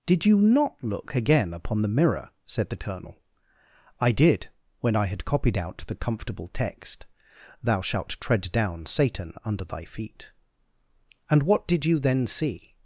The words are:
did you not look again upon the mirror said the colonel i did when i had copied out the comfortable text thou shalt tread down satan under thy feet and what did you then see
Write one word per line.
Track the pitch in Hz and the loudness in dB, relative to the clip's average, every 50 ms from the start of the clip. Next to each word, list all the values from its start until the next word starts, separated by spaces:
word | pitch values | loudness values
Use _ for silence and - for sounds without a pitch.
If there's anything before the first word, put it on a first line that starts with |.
| _ | _
did | - 180 165 - | 2 0 4 4
you | 208 214 202 | 4 6 6
not | 208 214 233 285 294 269 _ _ - | 6 6 6 4 2 0 _ _ -4
look | 110 101 - - - - | -4 -4 -4 -6 -4 -4
again | 127 113 131 156 147 101 85 85 | -2 2 4 2 2 2 -2 -6
upon | 85 - - 110 107 | -6 -4 -2 0 0
the | 107 | 0
mirror | 104 104 135 170 147 92 69 - - _ _ _ | 0 2 2 2 2 2 -2 -6 -14 _ _ _
said | - - - 104 - | -6 -2 -2 -2 -4
the | 107 | -4
colonel | - - 107 95 90 - - - _ _ _ _ _ _ _ _ _ _ _ _ _ _ _ _ _ | -8 -8 -8 -8 -8 -12 -16 -18 _ _ _ _ _ _ _ _ _ _ _ _ _ _ _ _ _
i | 120 120 | 0 0
did | 113 - 147 175 117 - - - _ _ _ _ _ _ | 4 6 4 4 4 2 -4 -14 _ _ _ _ _ _
when | - 120 107 | -2 0 2
i | 107 104 | 2 0
had | 92 98 92 - | 0 -2 -6 -4
copied | - 143 143 - 123 95 | -2 -2 2 2 2 0
out | 101 85 82 - - - | 0 -4 -6 -10 -12 -10
the | - 107 | -10 -8
comfortable | - - - 113 107 - - 98 - 82 | -6 -4 -4 -4 -4 -6 -10 -8 -8 -10
text | 90 - - 123 98 - _ - - - _ - - _ _ _ _ _ - - - - _ - | -6 -4 -4 -4 -4 -4 _ -12 -12 -10 _ -14 -20 _ _ _ _ _ -20 -20 -20 -20 _ -2
thou | 120 110 95 | 0 0 0
shalt | 90 - - 101 - - - _ | 0 -2 -2 -2 -2 -4 -6 _
tread | - - 123 101 - 90 | 0 0 0 0 0 -2
down | - 117 110 95 85 82 80 | -2 0 0 0 -4 -8 -6
satan | - - - 143 127 - - 90 82 - - - | -4 0 2 2 0 0 -4 -8 -8 -12 -10 -4
under | 110 104 92 92 | -4 -4 -4 -4
thy | - - 82 87 | -8 -8 -10 -10
feet | - - - 110 107 _ - - - _ _ _ _ _ _ _ _ _ _ _ _ _ _ _ _ _ _ _ - | -10 -10 -10 -10 -10 _ -20 -20 -20 _ _ _ _ _ _ _ _ _ _ _ _ _ _ _ _ _ _ _ 2
and | 151 151 139 | 2 2 4
what | 170 208 202 - | 4 0 0 2
did | - 175 160 135 | -2 -2 0 2
you | 160 170 151 | 0 0 2
then | 131 135 131 131 123 | 2 0 0 2 0
see | - - - 160 139 92 85 - _ _ _ _ | 0 0 0 -2 -2 -4 -8 -16 _ _ _ _